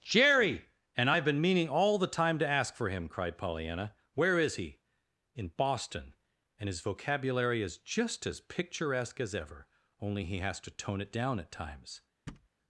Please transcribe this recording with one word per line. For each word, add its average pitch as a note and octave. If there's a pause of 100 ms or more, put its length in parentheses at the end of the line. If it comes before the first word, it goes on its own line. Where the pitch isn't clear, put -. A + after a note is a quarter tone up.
"Jerry! A#3 (300)
And B2
I've E3
been D3
meaning F3
all F#3
the F#3
time E3
to D#3
ask C#3
for A2+
him," F#2
cried F2
Pollyanna. E2+ (180)
"Where F3
is D#3
he?" D#2+ (540)
"In G2
Boston; A2+ (460)
and G2+
his F#2
vocabulary B2
is -
just -
as F2
picturesque C#3
as G#2
ever, D2+ (300)
only G2+
he F2+
has F#2+
to -
tone G2+
it G2+
down A#2+
at D#2+
times. C#2+ (680)